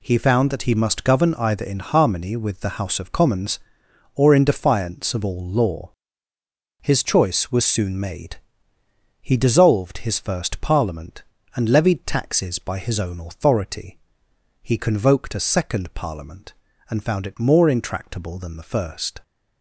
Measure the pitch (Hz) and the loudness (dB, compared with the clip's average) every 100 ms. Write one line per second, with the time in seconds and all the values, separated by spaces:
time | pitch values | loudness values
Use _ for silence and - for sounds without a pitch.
0 | - 117 139 123 139 135 - 110 110 - | 2 2 4 2 2 0 0 2 0 0
1 | - 131 170 156 113 104 104 98 - 160 | 2 4 2 2 -2 -2 -4 -8 0 2
2 | 143 90 90 117 107 95 101 - 98 - | 2 0 -4 -4 -6 -4 -6 -4 -6 -6
3 | 92 - 165 95 101 - - _ _ _ | -6 2 2 2 -4 -8 -12 _ _ _
4 | _ - 147 143 139 - 156 110 87 82 | _ 2 6 6 4 2 2 2 -2 -8
5 | - 113 98 90 90 104 110 82 - _ | -6 -4 -4 -6 -4 0 0 -2 -12 _
6 | _ _ _ _ _ _ _ _ - 139 | _ _ _ _ _ _ _ _ 0 0
7 | - 190 101 - - 123 - - 98 95 | 2 2 2 -2 -2 0 0 0 -2 -2
8 | 98 85 85 - _ _ _ _ _ _ | -6 -8 -14 -16 _ _ _ _ _ _
9 | _ _ - 127 127 123 180 107 90 - | _ _ -2 2 4 6 6 6 -2 -6
10 | 117 - - 90 - - - 156 107 82 | -6 -4 -6 -6 -6 -6 0 2 2 -4
11 | 82 - _ _ _ - 113 139 170 170 | -12 -18 _ _ _ -4 2 4 4 0
12 | - 131 - - 90 - - 95 - 104 | -2 -4 -2 -6 -6 -8 -6 -6 -4 -4
13 | 90 85 82 - 147 117 95 - - - | -4 -8 -12 -2 2 2 -2 -10 -14 -20
14 | _ _ _ _ _ _ - 117 - 104 | _ _ _ _ _ _ -4 -2 0 2
15 | 127 139 - 98 - 180 - 107 90 - | 4 2 0 -8 -2 -2 -2 -6 -6 -8
16 | 85 78 71 87 - _ _ _ _ 110 | -8 -10 -14 -16 -20 _ _ _ _ -6
17 | 110 98 98 - 117 160 165 123 - - | -4 -4 -6 -2 4 6 6 2 -2 -10
18 | - - 85 90 90 82 - 113 82 73 | -8 -10 -10 -10 -10 -12 -6 -4 -4 -8
19 | - - _ _ _ _ | -10 -10 _ _ _ _